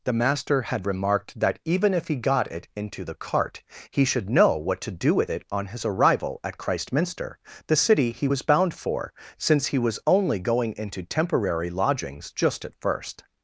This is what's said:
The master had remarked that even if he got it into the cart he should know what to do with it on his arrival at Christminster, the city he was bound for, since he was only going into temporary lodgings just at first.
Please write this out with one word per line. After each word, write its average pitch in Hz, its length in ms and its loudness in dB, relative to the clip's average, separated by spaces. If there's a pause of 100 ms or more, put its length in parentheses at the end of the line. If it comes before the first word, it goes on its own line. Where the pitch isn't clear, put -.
The 123 100 0
master 131 500 2
had 101 240 -2
remarked 98 520 0
that 101 260 2
even 185 280 2
if 175 140 -2
he 151 80 0
got 131 360 0
it 85 240 -8
into 104 300 -6
the 80 100 -6
cart - 480 -2 (280)
he 139 140 4
should 110 260 -2
know 139 260 6
what 87 240 -2
to 104 100 -6
do 120 240 0
with 117 160 0
it 85 220 -4
on 101 160 -2
his 107 180 -10
arrival 107 600 0
at 95 120 -6
Christminster, - 840 -4 (280)
the 156 100 4
city 139 360 2
he 139 160 -2
was 135 160 0
bound 165 320 2
for, - 400 -4 (240)
since 147 300 2
he 135 120 0
was 117 280 0
only 165 320 4
going 117 380 0
into 101 260 -6
temporary 98 680 0
lodgings 92 600 -2
just - 340 -2
at - 160 -10
first. - 440 -4 (180)